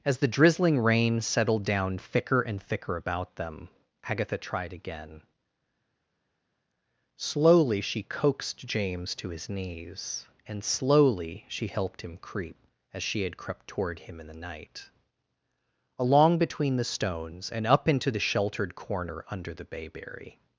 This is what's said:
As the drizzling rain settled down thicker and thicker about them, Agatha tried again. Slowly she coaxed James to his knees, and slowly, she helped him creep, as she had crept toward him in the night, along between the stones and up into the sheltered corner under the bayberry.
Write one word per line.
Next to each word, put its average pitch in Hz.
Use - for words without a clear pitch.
As 139
the 139
drizzling 160
rain 113
settled 110
down 95
thicker 123
and 107
thicker -
about 90
them, 80
Agatha 110
tried 90
again. 80
Slowly 151
she -
coaxed -
James 92
to -
his 82
knees, 87
and 104
slowly, 131
she -
helped -
him 85
creep, 85
as 92
she -
had 90
crept -
toward 87
him 82
in 78
the 78
night, 82
along 147
between 151
the 123
stones 87
and 113
up 127
into 139
the 107
sheltered 101
corner 87
under 92
the 80
bayberry. -